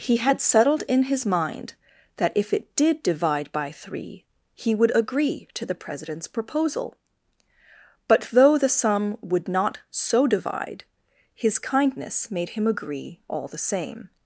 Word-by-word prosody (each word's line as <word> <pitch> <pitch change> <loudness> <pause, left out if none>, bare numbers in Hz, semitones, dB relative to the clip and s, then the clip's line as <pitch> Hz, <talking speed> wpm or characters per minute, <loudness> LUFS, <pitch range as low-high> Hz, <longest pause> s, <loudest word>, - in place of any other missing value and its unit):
He 240 -2 +1
had 270 +4 +1
settled 280 +7 +5
in 260 +1 +3
his 265 -3 -2
mind 175 -5 -3 0.4
that - - 0
if 205 0 -2
it - - -3
did 310 +1 +2
divide 150 -3 -1
by 150 -2 -4
three - - -12 0.3
he 225 - -2
would 230 +2 +3
agree 275 +6 -1
to - - -6
the 185 - -5
president's 155 0 -8
proposal, 305 - -4 1.1
but - - +4
though 270 +5 +7
the 275 -2 +2
sum 210 -3 +1
would 180 -4 -3
not 185 +3 -1
so 245 +4 +4
divide 210 -8 -3 0.5
his 220 -3 +3
kindness 270 -3 -1
made 175 -2 -4
him 215 -1 -4
agree 170 -7 -5
all - - -6
the - - -10
same. - - -1
225 Hz, 150 wpm, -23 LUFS, 180-265 Hz, 1.1 s, though